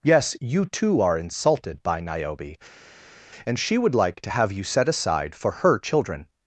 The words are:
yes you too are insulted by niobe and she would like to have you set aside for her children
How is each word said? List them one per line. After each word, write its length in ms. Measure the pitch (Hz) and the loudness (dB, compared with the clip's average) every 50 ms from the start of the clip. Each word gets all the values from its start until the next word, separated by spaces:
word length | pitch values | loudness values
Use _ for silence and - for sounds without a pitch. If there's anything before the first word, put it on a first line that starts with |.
| - | 6
yes 320 | 147 160 151 127 - - - | 6 6 6 4 0 -8 -8
you 240 | 135 117 139 190 196 | -6 -2 0 0 0
too 340 | 185 - - 220 214 196 123 | -2 -2 -2 0 2 4 4
are 160 | 98 90 85 | 4 4 2
insulted 680 | 82 85 87 - - - 151 156 131 - 87 78 - _ | 0 -2 -6 -10 0 2 2 2 2 -2 -10 -12 -4 _
by 180 | 87 82 82 | -2 -2 -2
niobe 540 | 85 85 80 82 76 73 76 71 73 71 78 _ - - - - - - - - - - - - - - - - - | -4 -6 -6 -4 -4 -6 -6 -8 -10 -14 -14 _ -20 -20 -20 -20 -20 -20 -20 -20 -20 -20 -20 -20 -20 -20 -20 -10 -6
and 140 | 117 123 123 | -4 -4 -4
she 180 | - - 220 | -2 0 0
would 160 | 247 240 202 123 | 2 2 2 4
like 260 | 113 98 - 101 - | 4 2 2 0 -6
to 100 | - 104 | -10 -6
have 240 | 92 123 113 101 | 0 0 0 0
you 100 | 98 98 | 0 -6
set 260 | 95 - - 135 131 151 | -6 -2 0 0 2 2
aside 460 | 160 - - 92 80 76 73 73 - | 0 -2 -2 -2 -2 -2 -2 -6 -10
for 160 | - - 104 | -4 -4 -4
her 260 | - - - 185 139 | -4 2 2 2 2
children 520 | 110 - - - 151 - - 85 71 73 _ _ _ _ | 2 -2 0 0 0 0 -2 -8 -10 -12 _ _ _ _